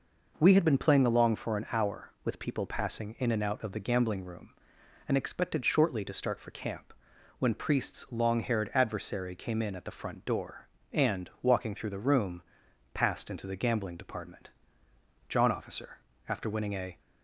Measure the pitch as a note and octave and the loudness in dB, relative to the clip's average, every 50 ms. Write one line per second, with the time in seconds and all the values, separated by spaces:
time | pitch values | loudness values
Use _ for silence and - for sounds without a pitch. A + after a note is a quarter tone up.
0 | _ _ _ _ _ _ _ - D3 F#3 F#3+ G3 E3+ D#3+ C#3 C3 - - C#3+ C#3 | _ _ _ _ _ _ _ 6 8 8 8 8 6 6 4 4 6 6 6 6
1 | C3 A#2+ A#2 A#2+ A#2 A#2 A2 - - A#2 A2 G#2 G#2+ - - A2+ G#2+ G2+ G2 F#2+ | 6 6 6 6 6 4 4 0 -2 -2 -2 -2 -2 -2 -2 0 0 0 -2 -6
2 | - - _ _ _ A#2 - - - A#2+ - - G2 - - - G#2+ G2+ - - | -14 -18 _ _ _ -6 -6 -4 -8 -6 -4 -4 -4 -2 -2 -2 -2 -2 -2 -4
3 | A2 G#2 A2+ - B2+ A#2+ A#2 G#2 G#2+ G#2 G#2+ - - G2+ G2 G#2+ G2 - A#2+ B2 | -6 -8 -4 -2 0 0 2 0 0 -2 -2 -4 -6 -6 -6 -6 -2 0 2 2
4 | B2 A2+ G#2 F#2+ F#2 F2+ F2 F#2 G2 G#2+ _ _ _ _ _ _ - - - - | 2 2 0 -4 -6 -8 -10 -12 -14 -20 _ _ _ _ _ _ -20 -20 -20 -16
5 | - - C3+ C#3 - - - - F3+ - - D3 B2 - - - D3+ F3+ C#3+ A2+ | -2 0 0 0 0 -2 -2 -2 -2 -2 -2 -2 -2 0 4 4 2 2 2 -4
6 | G2 - G2 - - A2 G2+ - - - _ - - A#2 F#2+ E2+ - _ - _ | -4 -4 -6 -4 -4 -4 -4 -4 -8 -16 _ -8 -6 -6 -6 -6 -12 _ -20 _
7 | _ _ _ - - - _ _ C3 A#2+ A2 - - - D3 C3 - - - - | _ _ _ -20 -20 -20 _ _ 0 0 0 0 0 2 2 2 0 -2 -4 -6
8 | - - B2 A2+ A#2 A#2 A#2 A#2+ A2+ - A#2+ A2 G#2+ - - C3 B2+ A2 A2 G#2 | -6 -4 -2 0 2 2 2 0 0 0 0 0 0 0 0 0 0 0 0 -2
9 | - - - F#2+ F#2 F#2 F#2 - - - A2 A2 A2+ G#2 F#2+ F#2 - - - - | -2 -2 -2 -4 -6 -6 -8 -8 -6 -4 -2 -2 -2 -2 -4 -6 -8 -10 -10 -8
10 | - F#2+ F2+ F#2 - - A#2+ G#2 F2+ - - - - _ _ _ _ _ - F3 | -8 -8 -10 -8 -2 -2 -2 -2 -2 -6 -12 -18 -20 _ _ _ _ _ 0 0
11 | C#3 A#2 G2+ F#2 F#2 - - _ - B2 B2 G#2+ - A2+ G2+ - - G#2+ G2 G2 | 2 2 0 -2 -6 -10 -12 _ 2 4 4 4 2 -4 -6 -4 -6 -6 -6 -2
12 | G#2+ C3+ D3 B2+ G#2 F#2 F2+ F2 _ _ _ _ _ _ _ _ _ _ _ - | 0 2 2 2 2 0 -6 -10 _ _ _ _ _ _ _ _ _ _ _ 0
13 | B2 G#2+ F#2 - - - G#2 - - F#2+ G2 F#2 - A#2+ A#2 G#2+ G2 F2+ F2 E2+ | 0 0 0 -4 -6 -8 -8 -8 -6 -8 -4 -2 0 0 0 0 -2 -4 -8 -10
14 | - - - F2 E2+ F2 F2 - - - _ _ _ _ _ _ _ _ _ _ | -12 -10 -10 -10 -10 -10 -16 -20 -20 -20 _ _ _ _ _ _ _ _ _ _
15 | _ _ _ _ _ _ - B2 A#2+ A#2+ F#2+ - - - - - A2+ - - - | _ _ _ _ _ _ 2 4 4 4 2 0 -6 -8 -8 -8 -8 -10 -16 -20
16 | _ _ _ _ _ - G#2+ - - A2 G2+ G#2+ G#2 G2+ G2+ F#2+ F#2 F#2+ - _ | _ _ _ _ _ -6 -6 -4 -2 -4 -2 -2 -2 -2 -4 -4 -6 -8 -10 _
17 | _ _ _ _ | _ _ _ _